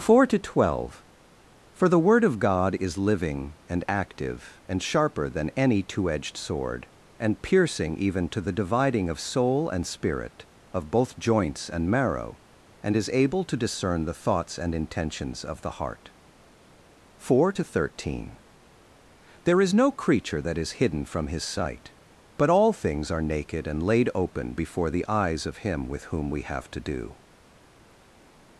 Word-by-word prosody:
Four 240 +5 +9
to 220 -5 +2
twelve - - 0 0.7
For 185 - +4
the 180 -1 +6
word 220 +8 +7
of 125 - +3
God 95 -1 +3
is 95 0 -3
living, 80 -8 -1
and 90 0 -2
active, 80 -11 -4
and 95 0 -2
sharper 150 - +1
than 80 +1 -4
any 125 -7 +3
two 95 -1 -2
edged 75 -3 -4
sword, - - -5 0.3
and 110 -2 -1
piercing 160 - +2
even 95 -3 0
to - - -4
the 100 - -3
dividing 115 0 +1
of 75 - -7
soul 130 +5 +1
and 90 -2 -3
spirit, - - -5 0.2
of 75 - -5
both 125 +7 +1
joints 110 - +1
and 85 0 -2
marrow, - - 0 0.4
and 105 +1 0
is 110 -4 +1
able 140 +9 +3
to 165 - -3
discern 95 - -1
the 85 - -4
thoughts - - -1
and 85 -1 -3
intentions 75 -4 -5
of - - -9
the - - -7
heart. - - -8 1.1
Four 190 +4 +4
to 190 -4 -3
thirteen - - -4 1.0
There 175 +2 +5
is 195 0 +4
no 265 +5 +7
creature 80 - 0
that 85 +1 -3
is 80 - -4
hidden 75 -3 +1
from - - -4
his - - -5
sight, - - -5 0.4
but 145 +3 +4
all 215 +5 +7
things 75 - -3
are 80 -1 -1
naked 80 +1 -3
and 75 +1 -3
laid 115 +6 +4
open 75 -9 -3
before 80 +3 -3
the 90 - -1
eyes 95 -9 +1
of - - -7
him 65 -3 -3
with 70 - -8
whom 75 -3 -4
we 75 -2 -4
have - - -7
to - - -8
do. - - -8
95 Hz, 165 wpm, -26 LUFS, 80-130 Hz, 1.1 s, Four